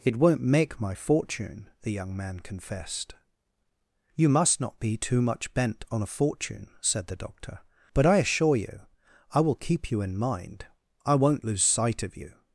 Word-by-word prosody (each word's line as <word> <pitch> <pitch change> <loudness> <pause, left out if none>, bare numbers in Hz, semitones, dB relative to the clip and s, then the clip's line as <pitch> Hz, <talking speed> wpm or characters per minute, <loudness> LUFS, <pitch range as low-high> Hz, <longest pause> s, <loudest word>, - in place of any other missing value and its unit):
"It 130 - +1
won't 160 +3 +5
make 140 +1 +2
my 100 -4 -5
fortune!" 110 -6 -2
the 115 - -5
young 95 -2 -7
man 95 -2 -8
confessed. 90 +1 -9 1.0
"You 160 0 +4
must 150 +5 +5
not 130 - -7
be 110 -1 -3
too 125 +2 0
much 120 -2 -3
bent 110 -5 -2
on 115 -2 -2
a - - -3
fortune," 145 +9 -3
said - - +1
the - - -8
Doctor. - - -14 0.3
"But 135 - +4
I 195 +4 +7
assure 160 -4 +3
you 105 - -6 0.5
I 145 - +4
will 150 -6 +2
keep 170 -5 -4
you 105 -3 -1
in 95 -1 -6
mind; 115 -5 -5 0.4
I 145 - +4
won't 140 -3 +3
lose 105 -5 0
sight 115 +4 +3
of - - -8
you!" - - -16
120 Hz, 180 wpm, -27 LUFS, 105-145 Hz, 1.0 s, I